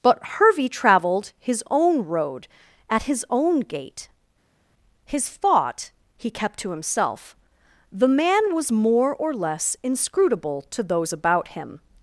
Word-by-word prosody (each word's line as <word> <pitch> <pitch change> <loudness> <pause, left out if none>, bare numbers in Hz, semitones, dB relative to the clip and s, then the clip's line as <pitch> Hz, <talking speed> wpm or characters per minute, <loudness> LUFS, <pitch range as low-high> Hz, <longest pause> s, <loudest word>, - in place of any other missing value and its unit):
But 245 0 +5
Hervey 410 -12 +4
travelled 195 -4 +3
his 240 -2 -3
own 300 - +3
road 150 -6 -4 0.4
at 220 0 +1
his 275 -4 -2
own 295 +5 +2
gait. - - -11 1.0
His 290 -3 -2
thought 400 - 0 0.3
he 235 - -7
kept 210 0 -6
to 200 - -6
himself. 160 -2 -3 0.5
The 255 +7 +2
man 360 +9 +3
was 315 -5 -1
more 230 +5 +3
or 315 +2 -3
less 160 - -2
inscrutable 255 - 0
to 235 - -4
those 170 -4 -2
about 170 +1 0
him. - - -13
235 Hz, 135 wpm, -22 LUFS, 180-285 Hz, 1.0 s, But